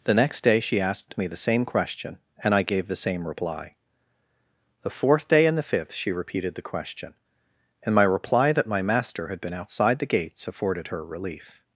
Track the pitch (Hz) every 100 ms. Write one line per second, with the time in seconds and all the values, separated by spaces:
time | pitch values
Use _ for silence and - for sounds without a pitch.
0 | - 107 143 - 123 110 - 107 95 98
1 | - - 90 85 - 117 123 104 80 -
2 | 82 - _ _ 113 101 92 95 98 92
3 | 107 90 82 78 87 78 78 _ _ _
4 | _ _ _ _ _ _ _ _ - -
5 | 127 151 - 156 160 160 - 90 80 -
6 | - 90 87 95 90 85 - 85 - -
7 | 76 - _ _ _ _ _ _ - 107
8 | 101 95 - 120 143 151 110 101 95 120
9 | 120 - 82 95 90 90 87 - 110 131
10 | 139 104 82 - - - 101 87 82 85
11 | 80 82 95 78 - - _